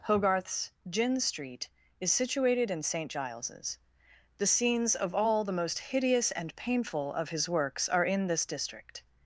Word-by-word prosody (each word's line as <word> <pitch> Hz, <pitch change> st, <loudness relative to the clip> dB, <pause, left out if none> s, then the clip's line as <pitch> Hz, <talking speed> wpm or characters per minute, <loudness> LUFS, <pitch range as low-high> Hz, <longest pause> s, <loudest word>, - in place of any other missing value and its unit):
Hogarth's 195 Hz, -3 st, +1 dB, 0.2 s
"Gin 240 Hz, +7 st, +1 dB
Street" 135 Hz, -, -3 dB, 0.3 s
is 185 Hz, -2 st, +3 dB
situated 250 Hz, -1 st, +2 dB
in 170 Hz, -4 st, -3 dB
Saint 160 Hz, -1 st, -2 dB
Giles's. 125 Hz, -5 st, -6 dB, 0.6 s
The 200 Hz, -, +1 dB
scenes 235 Hz, +1 st, +4 dB
of 190 Hz, -3 st, -3 dB
all 215 Hz, +1 st, +3 dB
the 200 Hz, -2 st, -4 dB
most 170 Hz, -1 st, -1 dB
hideous 255 Hz, -3 st, +2 dB
and 160 Hz, -2 st, -6 dB
painful 210 Hz, -13 st, -2 dB
of 165 Hz, -3 st, -3 dB
his 160 Hz, -1 st, 0 dB
works 155 Hz, -6 st, 0 dB
are 180 Hz, -1 st, +3 dB
in 195 Hz, +1 st, +1 dB
this 170 Hz, -2 st, +1 dB
district. 150 Hz, -, -7 dB
190 Hz, 155 wpm, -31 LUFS, 160-235 Hz, 0.6 s, scenes